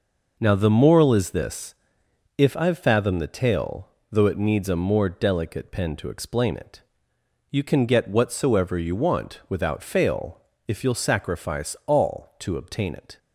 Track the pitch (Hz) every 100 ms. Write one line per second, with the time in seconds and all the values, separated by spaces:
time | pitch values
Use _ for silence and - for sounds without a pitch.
0 | _ _ _ _ 110 98 107 110 147 165
1 | 147 107 90 90 58 - - _ _ _
2 | _ _ _ - 139 - 170 170 - 107
3 | 101 90 76 - 127 87 50 - - _
4 | _ 104 104 82 104 107 95 87 92 107
5 | 98 87 104 90 80 - - - 87 73
6 | 64 53 - 117 120 58 - - _ _
7 | _ _ _ _ _ 139 139 151 120 120
8 | - 104 123 - 143 104 90 90 82 95
9 | 170 107 52 - _ 92 82 65 - 190
10 | 123 62 - - _ _ - 110 131 117
11 | - 107 - 85 - 73 - - - 147
12 | - 50 - _ - 78 - - 95 58
13 | - - _